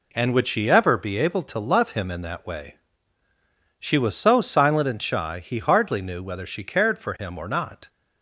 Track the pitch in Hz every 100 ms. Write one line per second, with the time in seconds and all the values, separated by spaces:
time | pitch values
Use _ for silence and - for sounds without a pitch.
0 | _ 117 120 123 120 113 107 190 196 113
1 | 104 98 160 190 - 113 107 196 233 113
2 | 92 87 85 87 - 80 71 _ _ _
3 | _ _ _ _ _ _ _ _ - 147
4 | 117 - 214 247 - 151 143 151 139 110
5 | - 113 80 87 - 120 - 190 220 104
6 | 92 90 95 90 92 - 98 180 220 214
7 | - - 95 90 85 151 160 - - _
8 | _ _